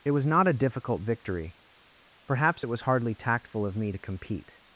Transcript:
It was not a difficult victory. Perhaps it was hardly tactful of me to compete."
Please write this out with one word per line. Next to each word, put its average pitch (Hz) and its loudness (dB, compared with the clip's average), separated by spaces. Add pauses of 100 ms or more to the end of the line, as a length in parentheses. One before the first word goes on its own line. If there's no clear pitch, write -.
It 143 0
was 143 2
not 165 4
a 170 4
difficult 123 0
victory. 92 -4 (680)
Perhaps 147 0
it 127 -4
was 117 -2
hardly 120 0
tactful 117 -2
of 95 -4
me 107 -2
to 95 -8
compete." - -8 (140)